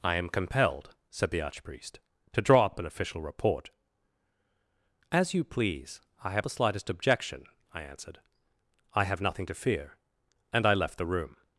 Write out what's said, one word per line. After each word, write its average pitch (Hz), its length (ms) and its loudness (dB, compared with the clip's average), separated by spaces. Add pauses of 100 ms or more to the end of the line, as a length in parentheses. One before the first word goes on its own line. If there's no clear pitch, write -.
"I 87 120 2
am 87 140 -2
compelled," 95 640 0 (140)
said - 220 -2
the 82 100 -2
archpriest, - 580 -12 (340)
"to - 80 0
draw 123 240 8
up 98 100 -4
up - 100 -8
an 85 80 -6
official 82 360 -6
report." 76 480 -2 (1400)
"As 180 220 2
you 175 100 2
please, 90 580 -2 (220)
I 95 80 -4
have 104 140 0
the 110 80 -6
slightest 104 400 0
objection," 98 560 0 (260)
I 80 100 -10
answered, - 380 -16 (760)
"I 104 100 4
have 95 160 -2
nothing 95 260 0
to - 80 -8
fear." 78 420 -2 (560)
And 113 140 2
I 104 80 6
left 87 240 0
the 87 80 -2
room. 85 300 -4 (220)